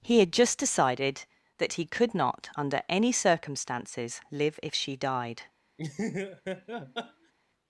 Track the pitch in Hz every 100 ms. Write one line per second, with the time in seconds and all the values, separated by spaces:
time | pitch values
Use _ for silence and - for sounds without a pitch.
0 | - 233 180 190 240 - 262 - 135 127
1 | 135 139 - _ _ - - - 160 -
2 | 233 190 127 - - - 143 139 - 185
3 | 240 240 196 165 - 139 - 120 - -
4 | 120 - - 147 147 - 156 - - 131
5 | 139 127 120 113 - _ _ - 156 143
6 | 214 160 196 165 190 185 - 226 - 233
7 | 233 _ _ _ _ _